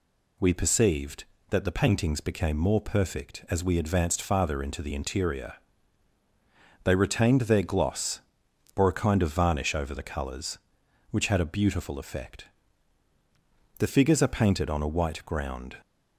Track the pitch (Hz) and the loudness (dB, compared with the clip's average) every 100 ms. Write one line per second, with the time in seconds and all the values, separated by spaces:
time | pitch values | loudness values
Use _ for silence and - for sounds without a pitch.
0 | _ _ _ _ 92 87 87 - 110 76 | _ _ _ _ 0 2 0 4 2 2
1 | 69 - - _ _ 98 98 - 143 101 | -6 -14 -20 _ _ -2 -2 0 0 2
2 | 80 76 - - 82 76 92 107 - 104 | 0 -2 -6 -2 -2 0 2 0 0 -2
3 | 95 90 - - - 87 90 85 78 92 | -2 -4 -12 -18 -6 -4 0 0 0 0
4 | 85 - - 98 85 71 69 69 73 69 | 0 -2 -2 0 0 -2 -4 -6 -6 -6
5 | - - 90 67 60 - _ _ _ _ | -4 -2 -2 -4 -10 -16 _ _ _ _
6 | _ _ _ _ _ _ _ _ - 92 | _ _ _ _ _ _ _ _ 2 4
7 | 98 - 117 135 110 107 87 95 67 - | 2 4 4 4 4 2 4 0 0 -2
8 | - - _ _ _ _ _ - 95 - | -8 -8 _ _ _ _ _ 2 2 4
9 | 107 101 82 76 87 76 - 78 69 69 | 2 2 2 2 2 2 -2 -4 -6 -8
10 | - - 67 64 - - _ _ _ _ | -8 -8 -8 -8 -10 -12 _ _ _ _
11 | _ 107 - 98 80 104 101 90 - 69 | _ -4 0 0 0 2 0 0 -6 -10
12 | - 71 62 - - _ _ _ _ _ | -8 -10 -12 -18 -20 _ _ _ _ _
13 | _ _ _ _ _ _ _ - 104 - | _ _ _ _ _ _ _ -6 0 4
14 | 135 151 131 - 107 92 69 76 76 82 | 4 4 2 4 2 4 0 -2 -2 0
15 | 82 - - 78 69 64 64 - _ _ | -2 -4 -6 -4 -4 -8 -12 -16 _ _
16 | _ | _